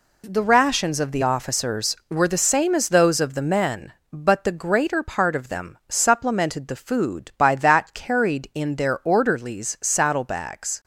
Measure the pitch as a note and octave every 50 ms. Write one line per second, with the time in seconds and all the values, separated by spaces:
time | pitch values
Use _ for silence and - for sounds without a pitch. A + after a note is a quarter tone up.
0 | _ _ _ _ - A3 F#3+ G#3+ G#3 G#3 A#3 A#3+ C4+ C#4+ C4 - - E3 D#3 C#3
1 | D3+ C#3 C#3 C3+ C3 B2+ C3 B2+ - - A#2+ - - B2 A2 G#2+ G#2+ - - _
2 | _ _ D#3+ D#3 F3 F3 F#3 F3 - - - C4+ D#4 F4+ F4+ D#4 A3+ - F3+ F3
3 | E3+ E3+ D#3+ D3 D#3 C3+ C3+ C#3 C#3 D3+ F#3 G#3 G3 D3 A#2 G2 - - - _
4 | _ _ - D3+ D3+ G3 G3 G3 _ G3 F3+ D#3+ - E3+ G3 A3+ D4 E4+ - E4
5 | - - - - F#3+ F3 D#3+ C3+ B2+ B2 F#2+ F2+ F2+ E2+ - _ _ _ - -
6 | - A3+ A#3 A#3 - B3 A#3 G3 E3+ D3+ - D3+ C3+ - C3 - _ - B3 B3
7 | F3+ A#2+ F2+ D#2+ C#2 - _ _ C#3+ C#3 C3+ C3+ C#3 D3+ D3+ D#3+ - - _ -
8 | - - B3 B3 A#3+ F#3+ D3 C3+ C3+ - _ D3+ D3+ D3 C#3+ C#3 C#3+ C3+ B2+ -
9 | _ D#3+ F3+ G#3+ B3+ A#3+ E3 A#2+ A#2+ B2 A2+ G2 A2 - - _ - - - -
10 | D3+ D3 D3 C#3 B2+ - F#2+ E2+ E2 A#1+ G1+ _ - - - - _